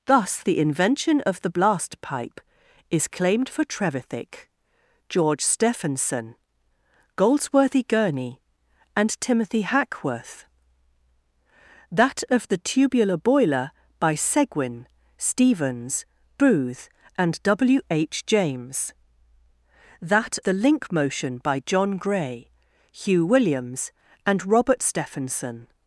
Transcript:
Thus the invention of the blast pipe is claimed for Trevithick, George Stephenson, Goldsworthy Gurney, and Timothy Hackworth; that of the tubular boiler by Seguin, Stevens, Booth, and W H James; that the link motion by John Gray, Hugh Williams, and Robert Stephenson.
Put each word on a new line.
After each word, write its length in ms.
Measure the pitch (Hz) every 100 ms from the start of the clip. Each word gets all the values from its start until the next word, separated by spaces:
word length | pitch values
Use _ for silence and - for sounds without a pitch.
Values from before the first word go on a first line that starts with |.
Thus 360 | - 262 185 -
the 180 | - 170
invention 600 | 151 151 190 285 - 294
of 200 | - 175
the 80 | 185
blast 540 | 175 196 190 - -
pipe 380 | - 135 117 - _ _ _ _ _
is 180 | 165 -
claimed 420 | - 180 220 262
for 160 | -
Trevithick, 840 | 311 - 190 131 - 120 - - - _ _ _ _ _ _
George 320 | 190 156 151
Stephenson, 960 | - - 226 233 160 135 - 127 113 - _ _ _ _ _ _ _
Goldsworthy 680 | - 202 285 - 277 269 269
Gurney, 580 | - 220 208 139 127 123 _ _ _ _ _
and 240 | - 220 -
Timothy 440 | - 233 220 220
Hackworth; 840 | 185 262 269 - 147 117 - - - _ _ _ _ _ _ _ _ _ _ _ _ - _
that 320 | 175 254 - -
of 180 | 247 -
the 100 | 180
tubular 600 | - 262 269 247 202 175
boiler 540 | 226 285 196 135 135 _ _ _
by 160 | 160
Seguin, 720 | 151 - 294 285 151 127 120 120 _ _ _
Stevens, 880 | - - 254 190 135 123 123 - - _ _ -
Booth, 520 | 277 175 123 127 - _ - -
and 240 | 175 160
W 380 | - 208 254 269 -
H 340 | 156 160 -
James; 680 | - 214 165 127 123 131 - _ _ _ _ _ _ _ _ _ - -
that 380 | 160 208 147 -
the 120 | -
link 380 | 190 262 302 -
motion 460 | 165 143 - 139 123
by 220 | 147 139
John 380 | - 185 196 190
Gray, 520 | 196 202 139 120 - _ _ _ _
Hugh 360 | - - 180 165
Williams, 640 | 262 214 135 123 127 - _ _ _ -
and 180 | 196
Robert 380 | 190 220 247 -
Stephenson. 840 | - 170 147 - 131 - 127 117 110 _